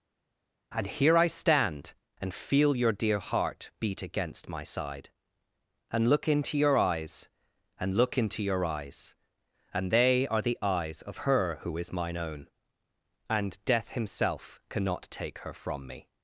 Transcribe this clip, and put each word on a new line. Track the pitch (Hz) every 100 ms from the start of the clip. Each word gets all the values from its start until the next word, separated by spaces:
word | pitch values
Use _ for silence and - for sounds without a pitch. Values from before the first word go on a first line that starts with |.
| _ _ _ _ _ _ _
"And | 117 98
here | - 139 165
I | 170
stand | - - 147 107 73 - - _ _
and | 95
feel | - - 139 147
your | 127 120
dear | 104 107 104
heart | - 110 82 - - _
beat | 110 95
against | 90 - 85 - -
my | 80
side, | 76 - 73 71 - _ _ _ _ _ _ _ _
and | 113 117
look | 143 -
into | 147 143 147
your | 147 131
eyes | 95 82 80 - - _ _ _ _ _
and | 95 95
look | 127 -
into | 110 -
your | 98 92
eyes | 85 76 71 - - - _ _ _ _ _
and | 92 95
they | 117 127 127 131
are | 110
the | 113 120
eyes | 101 92 80 80
of | - -
her | 135 131 90 78
who | 87 80
is | 87
mine | 90 85 85
own | 82 76 71 _ _ _ _ _ _ _ -
and | 110 101 -
Death | - 117 -
himself | - 110 - 101 76 - - _
cannot | 110 98 90 -
take | - 80 -
her | -
from | 71 - 71 67
me." | 64 _ _